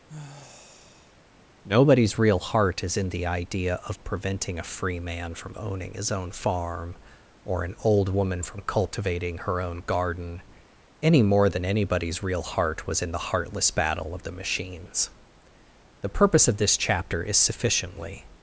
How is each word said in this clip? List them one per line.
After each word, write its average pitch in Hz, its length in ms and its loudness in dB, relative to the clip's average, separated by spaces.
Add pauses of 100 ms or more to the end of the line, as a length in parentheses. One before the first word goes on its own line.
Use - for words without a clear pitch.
(1600)
Nobody's 120 520 6
real 107 220 6
heart 101 440 2
is 87 140 -2
in 95 120 0
the 90 180 -4
idea 90 600 -2
of - 160 -8
preventing 98 540 -4
a 82 60 -8
free 90 360 -4
man 85 360 -6
from - 240 -12
owning 98 340 -6
his 101 180 -4
own 92 200 -4
farm, 87 640 -4 (500)
or 90 180 -2
an 87 200 -6
old 101 260 6
woman 95 320 0
from 98 200 -8
cultivating 87 800 -2
her 90 220 -2
own 87 240 -6
garden, 87 560 -2 (600)
any 160 180 6
more 101 280 6
than 90 160 -2
anybody's 90 580 0
real 90 180 -2
heart - 460 -2
was 98 140 -2
in 87 100 -4
the 85 180 -6
heartless 85 400 0
battle 80 460 -2
of 87 100 -10
the 85 80 -8
machines. 92 760 -6 (920)
The 107 80 -4
purpose - 380 6
of 107 100 2
this 104 200 2
chapter 98 460 0
is 107 140 0
sufficiently - 920 -2 (140)